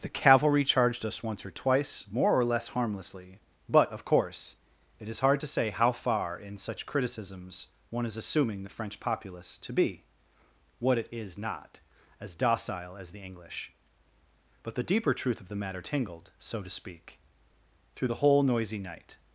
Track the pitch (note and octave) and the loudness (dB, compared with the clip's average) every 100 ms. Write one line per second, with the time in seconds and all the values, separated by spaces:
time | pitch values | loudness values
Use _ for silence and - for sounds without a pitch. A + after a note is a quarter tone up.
0 | - - C#3+ C3 D3 C#3+ C3+ - B2 A#2+ | -8 4 8 8 8 4 4 4 4 2
1 | G#2+ - A2 G#2 G2 - C3 C3 C#3+ - | -4 -4 -4 -6 -8 -4 2 2 0 -6
2 | G2+ A2 F#3+ D3 A#2+ A#2 - B2+ A#2 G2 | -4 0 4 4 2 0 0 -2 0 -2
3 | - F#2+ F#2 F#2 _ _ - D3 B2 A2 | -8 -14 -14 -20 _ _ 4 6 6 0
4 | - D3 F2+ - - - _ _ _ _ | 2 2 2 -6 -12 -16 _ _ _ _
5 | G#2+ A2+ C3+ C#3+ - - A2 F#2+ A#2 B2 | -8 0 2 2 0 -2 -2 4 2 2
6 | B2+ A2 F2+ F2+ G2+ G2+ - G#2+ - C#3+ | -2 0 -2 -6 -10 -8 -6 -8 -4 -2
7 | B2 - G2 F#2+ F#2 - - _ _ A#2+ | -2 -4 -10 -12 -12 -14 -16 _ _ -4
8 | A#2 G#2 - D#3 B2 G2+ G2 - G#2+ - | -4 -4 0 2 2 -2 -8 -8 -8 -4
9 | - A2 G2 F2+ - - - B2 C#3+ F2 | -2 -2 -4 -12 -12 -12 -2 2 0 -2
10 | _ _ _ _ _ _ _ _ B2 A#2+ | _ _ _ _ _ _ _ _ 2 2
11 | A2 A#2 G#2 F2 G#2+ E2 - - _ _ | 0 -8 -8 -6 -6 -6 -10 -20 _ _
12 | _ _ G#2 - B2 A#2 - F#2 F2+ G2 | _ _ -12 0 2 2 0 -6 -8 -10
13 | F2+ G2+ F#2+ F2+ E2+ - - _ _ _ | -12 -12 -12 -14 -12 -12 -12 _ _ _
14 | _ _ _ _ _ _ - - A2 G3+ | _ _ _ _ _ _ -6 -4 0 2
15 | - B2 C3 A2+ F2+ G2+ G2 F#2 - C#3+ | 2 0 0 -2 -4 -6 -4 -6 -4 -2
16 | G#2+ E2+ - _ - A2 F#2 - G#2 E2 | -2 -8 -16 _ -8 -6 -6 -8 -8 -14
17 | - - _ _ _ _ _ _ _ - | -18 -20 _ _ _ _ _ _ _ -4
18 | B2 A#2 C#3+ C#3+ C#3 A#2+ G#2+ G#2+ F#2 E2 | -2 2 4 6 4 2 0 -6 -8 -12
19 | - - _ | -18 -20 _